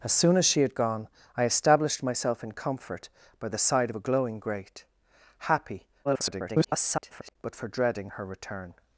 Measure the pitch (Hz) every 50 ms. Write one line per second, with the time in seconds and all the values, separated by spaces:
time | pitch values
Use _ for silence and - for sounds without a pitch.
0 | - 120 - - - 170 180 185 170 - - 156 139 127 - - 120 113 110 110
1 | 107 - _ - - _ _ - 123 117 - - - 151 151 147 156 143 - -
2 | - 127 123 - - 127 117 - - 113 113 - - 143 135 127 - - 92 87
3 | - - _ _ - - _ _ - 110 101 104 - - 143 131 123 113 110 107
4 | 104 135 127 135 131 117 110 107 - 113 104 101 95 - _ - - _ _ _
5 | _ _ _ _ _ _ _ _ - - - - - - 110 90 _ _ _ _
6 | _ 113 110 - - - 101 95 92 90 113 160 156 _ - - - - - 156
7 | - - - - - - _ _ - 220 - - - 107 - 127 123 120 107 104
8 | 95 98 - - 104 95 95 _ - - 104 95 92 87 85 _ _ _ _